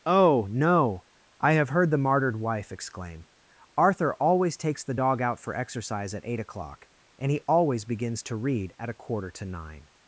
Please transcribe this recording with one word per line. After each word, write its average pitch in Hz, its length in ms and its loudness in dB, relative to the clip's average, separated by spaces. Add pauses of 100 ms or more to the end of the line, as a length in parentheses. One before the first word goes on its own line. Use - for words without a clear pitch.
"Oh, 160 420 6
no," 131 540 2 (360)
I 147 140 4
have 151 160 2
heard 170 220 2
the 151 60 2
martyred 135 420 2
wife 110 320 -4
exclaim, 87 560 -12 (500)
"Arthur 170 380 2
always 175 420 2
takes 151 260 -4
the 131 120 -4
dog 131 280 0
out 123 200 -2
for 87 160 -8
exercise 104 580 -6
at 95 100 -10
eight 117 140 -6
o'clock 78 500 -12 (300)
and 139 140 -2
he 147 160 -2
always 147 360 2
begins 117 380 -6
to 117 140 -8
read 110 420 -4
at 117 100 -8
a 117 60 -10
quarter 98 380 -6
to - 120 -12
nine. 78 460 -12 (160)